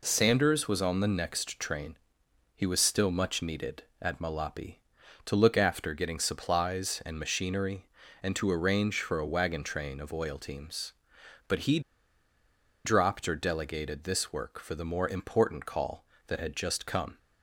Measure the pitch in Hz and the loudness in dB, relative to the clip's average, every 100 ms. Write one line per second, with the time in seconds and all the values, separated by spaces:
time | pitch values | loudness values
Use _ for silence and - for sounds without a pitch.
0 | - - 110 127 147 156 - 98 92 92 | 0 4 6 6 4 2 0 0 2 2
1 | 104 95 85 - - - - 76 69 - | 2 2 -2 -4 -6 -8 -6 -4 -6 -12
2 | _ _ _ _ _ _ 95 90 - - | _ _ _ _ _ _ 0 2 2 4
3 | 101 90 92 - 82 80 - 73 - _ | 2 2 0 -2 -4 -4 -6 -8 -20 _
4 | 90 - 82 78 76 - - - _ _ | -6 -4 -4 -4 -4 -6 -12 -14 _ _
5 | - - - 101 113 107 95 - - 76 | -20 -18 -2 6 6 8 4 2 -8 -2
6 | 85 80 - 80 - 87 87 95 95 - | -4 0 -2 -2 2 2 2 -2 -4 -6
7 | - 78 78 - 92 98 98 98 _ _ | -6 -6 -4 -2 0 0 -2 -4 _ _
8 | - - 95 92 101 85 90 101 104 - | -20 -6 -4 0 2 4 4 4 2 0
9 | - 82 76 85 90 80 76 78 73 67 | -2 -2 0 2 2 0 -4 -4 -6 -6
10 | 73 80 80 69 - 71 76 - - _ | -6 -4 -4 -6 -8 -10 -8 -8 -8 _
11 | _ - - - _ 87 139 156 - _ | _ -20 -20 -20 _ -2 2 0 0 _
12 | _ _ _ _ _ _ _ _ - 107 | _ _ _ _ _ _ _ _ 2 4
13 | 92 - - 76 90 80 78 78 76 73 | 4 2 -2 0 0 0 -2 -4 -4 -6
14 | 82 95 - 73 55 - - 80 82 87 | -2 -2 -2 -6 -6 -12 -8 -6 -2 0
15 | 90 92 - 110 113 76 - - 67 - | 0 -2 0 4 4 2 -6 -4 -4 -6
16 | _ _ - - 82 - 90 - - 95 | _ _ -8 -6 -4 -4 -4 -4 -2 -4
17 | 69 - _ _ | -4 -12 _ _